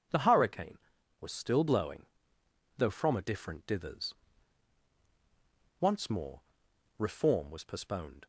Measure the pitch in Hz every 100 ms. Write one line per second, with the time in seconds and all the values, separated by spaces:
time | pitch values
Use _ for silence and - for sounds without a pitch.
0 | _ 160 147 220 117 - 82 - _ _
1 | _ _ - - - 127 160 117 73 76
2 | - _ _ _ _ _ _ - 113 -
3 | 156 113 87 101 - 78 - 101 71 -
4 | - - _ _ _ _ _ _ _ _
5 | _ _ _ _ _ _ _ _ 185 202
6 | - 101 71 65 _ _ _ _ _ -
7 | 107 - 156 101 71 78 - 82 - 95
8 | 76 67